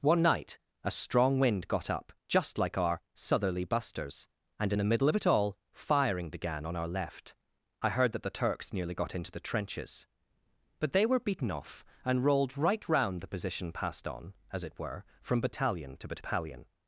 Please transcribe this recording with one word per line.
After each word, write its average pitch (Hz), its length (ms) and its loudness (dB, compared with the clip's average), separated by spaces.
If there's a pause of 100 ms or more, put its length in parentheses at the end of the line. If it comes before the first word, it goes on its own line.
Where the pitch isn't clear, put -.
One 165 220 4
night 127 340 2 (260)
a - 60 0
strong 131 500 4
wind 110 280 2
got 92 200 -2
up, - 240 -4 (180)
just - 280 2
like 92 220 0
our 85 220 2 (140)
"Southerly 95 500 0
Busters," 90 640 -4 (280)
and 104 160 0
in 104 60 2
the 104 140 2
middle 117 180 4
of 156 80 4
it 214 100 -2
all 104 320 2 (140)
firing 104 600 0
began 78 360 -4
on 85 80 -2
our 85 140 -2
left. - 480 -6 (440)
I 110 100 2
heard 123 200 2
that 107 140 -6
the - 160 -6
Turks - 320 -2
nearly 87 220 -2
got 85 200 -2
into 87 160 -4
the - 160 -10
trenches, - 640 -4 (720)
but 147 140 -2
they 202 120 6
were 247 140 2
beaten 135 320 0
off - 320 -8 (200)
and 127 200 2
rolled 139 340 2
right 190 300 0
round 110 320 2
the - 80 -10
position 92 420 -2
passed - 380 -4
on, 64 260 -8 (180)
as 95 120 -4
it - 160 -10
were, 76 240 -6 (180)
from 120 180 0
battalion 87 580 -4
to - 100 -10
battalion. 80 580 -6 (220)